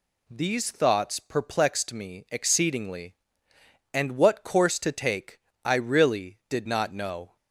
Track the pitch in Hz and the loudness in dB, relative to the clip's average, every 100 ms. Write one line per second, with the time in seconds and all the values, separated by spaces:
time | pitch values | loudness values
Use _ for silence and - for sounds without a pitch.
0 | _ _ _ 117 175 233 - - 135 104 | _ _ _ -6 -4 -4 -6 0 2 2
1 | 104 - _ 147 - - 147 - - 117 | 0 -8 _ -4 -2 0 2 0 -6 -8
2 | 95 92 - 120 - - 170 131 101 90 | -12 -14 -10 -6 0 2 0 -2 -6 -10
3 | 87 _ _ _ _ _ _ _ _ 135 | -12 _ _ _ _ _ _ _ _ -4
4 | 139 127 185 - - 185 175 - 160 135 | -4 4 4 4 0 2 2 2 -4 -2
5 | 135 98 - _ _ _ 120 127 117 147 | -2 -2 -8 _ _ _ 0 0 2 4
6 | 151 107 92 95 _ 127 110 113 107 98 | 4 2 -8 _ _ -6 -2 -2 -2 -6
7 | 101 87 90 _ _ | -8 -8 -12 _ _